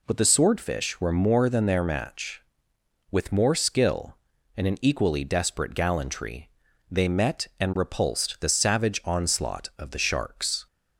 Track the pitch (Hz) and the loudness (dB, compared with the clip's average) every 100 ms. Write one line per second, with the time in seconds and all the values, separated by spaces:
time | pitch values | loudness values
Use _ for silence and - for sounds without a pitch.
0 | - - 107 - 175 233 - 60 - - | -6 0 2 6 4 2 -2 -4 -6 -2
1 | 87 87 101 117 127 120 104 90 87 71 | 0 2 4 4 4 2 2 2 0 -2
2 | - - - - _ _ _ _ _ _ | -6 -12 -12 -12 _ _ _ _ _ _
3 | _ 95 - 101 120 165 - - 113 58 | _ -4 0 2 2 2 0 2 2 2
4 | - - _ _ _ - 95 98 135 143 | -8 -20 _ _ _ -4 -2 2 0 2
5 | 95 73 69 87 87 - 73 - 85 85 | 2 0 0 -2 -2 -4 -6 -2 0 0
6 | 67 - 58 60 - _ _ _ _ 87 | -4 -8 -10 -12 -18 _ _ _ _ 0
7 | 90 90 117 - - _ 95 92 90 - | 2 2 0 -2 -10 _ -2 0 -4 -2
8 | 85 57 - - - - 107 110 113 98 | -2 -2 -6 -4 -2 2 2 2 0 -2
9 | - 87 87 - 60 50 - - 76 - | -2 -2 0 -2 -4 -8 -12 -14 -12 -4
10 | - 69 57 - - - - _ _ | -2 -2 -4 -8 -6 -6 -10 _ _